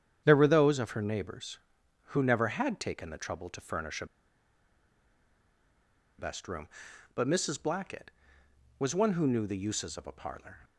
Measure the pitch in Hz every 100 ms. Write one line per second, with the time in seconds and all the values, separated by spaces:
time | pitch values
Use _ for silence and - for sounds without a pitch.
0 | _ _ 156 143 147 156 143 139 113 113
1 | 104 107 90 - - - _ _ _ _
2 | - 143 127 117 113 147 277 202 - -
3 | 85 80 - 82 90 - - 85 80 -
4 | 82 _ _ _ _ _ _ _ _ _
5 | _ _ _ _ _ _ _ _ _ _
6 | _ _ 82 - - 85 76 - - -
7 | - - 123 180 - 143 151 180 190 -
8 | - _ _ - _ _ _ _ 135 175
9 | 220 170 143 120 104 101 104 104 85 82
10 | 76 - - - - 101 -